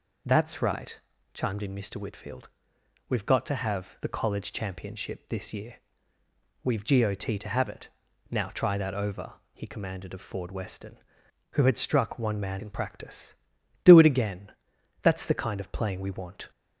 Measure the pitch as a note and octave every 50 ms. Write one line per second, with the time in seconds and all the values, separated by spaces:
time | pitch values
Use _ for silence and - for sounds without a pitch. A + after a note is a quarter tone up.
0 | _ _ _ _ _ A#2+ C3 D#3 D#3 - - - B2+ G#2 F#2 F#2 - - - -
1 | _ _ _ _ _ _ _ - - G2+ F#2+ G#2 G#2+ G2 G2 G2 F#2+ - - G#2
2 | G2+ F2+ - - - D2 C2 B1+ - - _ _ _ _ _ _ _ _ _ _
3 | _ _ C3+ A2 - - C3 B2 - - C#3+ G#2+ B2+ A2+ G#2 F#2+ F#2 - - _
4 | - - - - - A2 G2+ G2+ G2 - - - A2+ G2 F#2 - - G2+ G2+ G#2
5 | - - A2 - _ _ A#2 G#2 - - - G2+ G#2 A#2 - _ _ _ _ _
6 | _ _ _ _ _ _ _ _ _ _ _ _ _ C3 A#2 G#2 G#2 - C#3+ B2+
7 | A#2+ G#2 G2+ - - - A2 G2 - G#2 G#2 B2+ C3 - - - - - _ _
8 | _ _ _ _ _ _ A#2+ A2 F#2+ F#2 - - - G#2 G2 G2+ G2 F#2+ F#2+ G2+
9 | G2+ G#2 F#2+ - - - - _ _ _ _ - - - - A2 G2+ F#2+ F#2+ F#2
10 | G2 F2+ F#2 F#2 - - - F#2+ F2 F2 F#2 F#2+ F#2 - - - - A2 - -
11 | _ _ _ _ _ _ _ _ _ _ - - B2+ C3 A2+ - - - - C#3+
12 | A2+ - - - A2+ G#2+ G#2+ G#2 G2+ F#2+ F#2+ F#2+ G#2 G#2 - - G#2+ - - -
13 | - - - - - - - _ _ _ _ _ _ _ _ _ _ F3+ F3 E3
14 | D#3 D#3 B2+ B2+ A2+ G#2 F#2+ F2+ G2+ - - _ _ _ _ _ _ _ _ _
15 | - E3+ D#3+ - - - - - - A#2+ G#2 G2 F#2+ - - - A#2 G#2 F#2+ F#2
16 | F#2+ G2 F#2 - F#2 F2 F2 - - - _ _ _ _ _ _